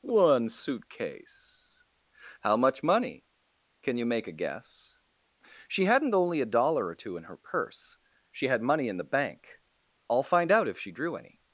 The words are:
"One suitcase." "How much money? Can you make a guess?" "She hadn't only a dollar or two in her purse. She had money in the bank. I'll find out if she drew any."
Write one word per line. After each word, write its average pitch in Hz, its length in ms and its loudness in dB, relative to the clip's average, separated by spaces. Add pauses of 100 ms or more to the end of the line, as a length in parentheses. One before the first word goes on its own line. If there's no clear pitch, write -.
"One 165 480 4
suitcase." - 1300 -10 (580)
"How 110 160 4
much 131 260 2
money? 165 440 0 (540)
Can 123 160 -2
you 120 80 -2
make 117 220 -2
a 92 40 -10
guess?" 78 680 -10 (720)
"She 190 180 0
hadn't 247 280 2
only 175 280 2
a 127 40 2
dollar 120 420 2
or 82 80 -6
two 92 220 -10
in 80 60 -10
her 90 140 -16
purse. - 600 -6 (340)
She - 160 -4
had 123 140 0
money 135 280 0
in 95 80 -6
the 87 60 -6
bank. - 580 -6 (480)
I'll 123 140 2
find 175 280 2
out 208 160 4
if 95 120 -6
she 98 120 -12
drew 143 240 -6
any." 60 280 -14 (120)